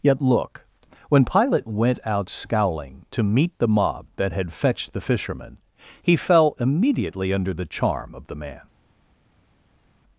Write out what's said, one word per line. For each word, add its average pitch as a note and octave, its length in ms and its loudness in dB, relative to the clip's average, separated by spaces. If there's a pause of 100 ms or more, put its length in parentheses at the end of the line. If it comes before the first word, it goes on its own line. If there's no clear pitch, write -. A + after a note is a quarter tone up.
Yet, C3+ 220 2
look: B2 440 0 (440)
when C#3 160 6
Pilate A3 420 2
went A2+ 380 0
out G2+ 240 -2
scowling D#2 840 -4
to - 100 -4
meet A2+ 380 0
the A#2 80 2
mob G#2 380 0 (100)
that G2 160 0
had F2+ 220 -4
fetched - 400 -2
the G2 80 -6
fisherman, B1+ 560 -6 (440)
he F3 140 4
fell D#3+ 440 4
immediately A#2+ 760 0
under F#2+ 200 0
the E2+ 120 -4
charm D#2 500 -4
of C2+ 120 -16
the D2+ 80 -10
man. D2 260 -12 (1600)